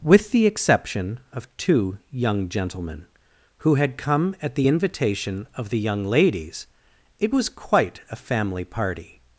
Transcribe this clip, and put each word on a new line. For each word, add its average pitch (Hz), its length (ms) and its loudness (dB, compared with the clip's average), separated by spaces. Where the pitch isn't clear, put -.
With 190 280 6
the 226 160 4
exception 107 720 0
of - 260 -12
two 98 420 2
young 107 400 -2
gentlemen, 87 560 -6
who 156 180 2
had 135 220 0
come 156 440 -2
at 147 140 -6
the 135 120 2
invitation 131 800 0
of 107 120 -8
the 120 80 -2
young 104 280 -2
ladies, 107 640 0
it 220 140 0
was 262 160 0
quite - 500 -2
a 113 60 -8
family 101 480 -2
party. 90 580 -6